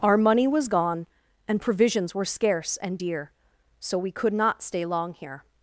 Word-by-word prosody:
Our 205 0 +7
money 220 +4 +5
was 295 0 +2
gone, 170 -4 0 0.4
and 210 -1 0
provisions 220 -5 +2
were 195 0 -1
scarce 185 -4 0
and 190 -1 -5
dear, 165 -5 -6 0.5
so 185 - -2
we 190 0 -5
could 225 -2 0
not 215 +1 +1
stay 175 -3 -4
long 170 0 -3
here. 140 -4 -14
190 Hz, 180 wpm, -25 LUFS, 170-220 Hz, 0.5 s, Our